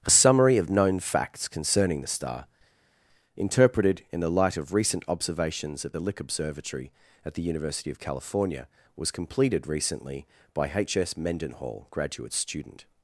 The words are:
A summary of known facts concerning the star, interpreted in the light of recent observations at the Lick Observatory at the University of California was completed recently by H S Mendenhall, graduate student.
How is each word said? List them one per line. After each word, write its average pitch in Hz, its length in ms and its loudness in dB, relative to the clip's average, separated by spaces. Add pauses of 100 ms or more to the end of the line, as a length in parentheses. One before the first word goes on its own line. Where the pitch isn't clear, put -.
A - 80 0
summary 131 500 8
of 87 120 0
known 95 300 4
facts - 480 -2
concerning 82 540 0
the 67 40 -10
star, 62 400 -6 (880)
interpreted 101 760 4
in 90 80 -4
the 85 100 0
light 90 260 2
of 80 160 -6
recent 104 360 0
observations 80 760 -4
at 71 120 -10
the 78 80 -6
Lick 98 180 -4
Observatory 71 720 -8 (320)
at 76 120 -10
the 85 60 -4
University 78 480 -4
of 69 120 -8
California 73 680 -4 (300)
was - 160 -6
completed 92 520 0
recently 69 640 -6 (260)
by 73 160 0
H 98 280 -2
S 90 180 0
Mendenhall, 73 760 -6
graduate 71 440 -6
student. - 520 -8 (180)